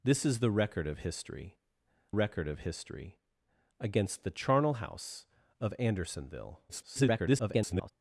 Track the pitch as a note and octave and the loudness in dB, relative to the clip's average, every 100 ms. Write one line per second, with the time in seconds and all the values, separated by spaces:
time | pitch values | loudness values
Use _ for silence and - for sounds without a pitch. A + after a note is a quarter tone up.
0 | B2 C#3 D3+ A#2 A#2+ G#2 G#2 - D2+ D2 | 4 4 4 2 4 4 2 0 -4 -4
1 | F2 - - - F#2 _ _ _ _ _ | -6 -6 -10 -12 -12 _ _ _ _ _
2 | _ G#2 G#2 - D2+ D2 F2 E2 - - | _ 0 0 0 -4 -4 -6 -6 -10 -12
3 | - _ _ _ _ _ _ _ A2+ G#2+ | -12 _ _ _ _ _ _ _ 0 2
4 | G2 - F#2+ - - C3+ D3+ B2 - - | 2 -2 -6 -4 2 4 4 0 -6 -10
5 | - - _ _ _ _ A2 - A#2+ F#2+ | -12 -14 _ _ _ _ -4 0 0 0
6 | E2 E2+ C#2 B1 G#1 - _ - - - | -2 -6 -10 -10 -12 -16 _ -16 -12 2
7 | C3 A2+ F2+ C3+ G#2 A2+ G#2 F#2 - _ | 4 4 4 4 4 0 0 -2 -4 _